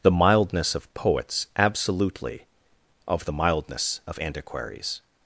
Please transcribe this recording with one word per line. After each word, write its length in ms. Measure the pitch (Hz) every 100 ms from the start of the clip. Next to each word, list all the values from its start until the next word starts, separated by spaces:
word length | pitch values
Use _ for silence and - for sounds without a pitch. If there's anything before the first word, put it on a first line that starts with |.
The 80 | -
mildness 600 | 87 90 107 95 90 78
of 180 | 76 -
poets 500 | - 104 69 - - -
absolutely 920 | - 104 104 - 92 98 - 120 117 - _ _ _ _ _ -
of 180 | 85
the 80 | -
mildness 720 | 73 85 80 - 60 - - -
of 100 | -
antiquaries. 800 | 80 73 - - 107 - - - _ _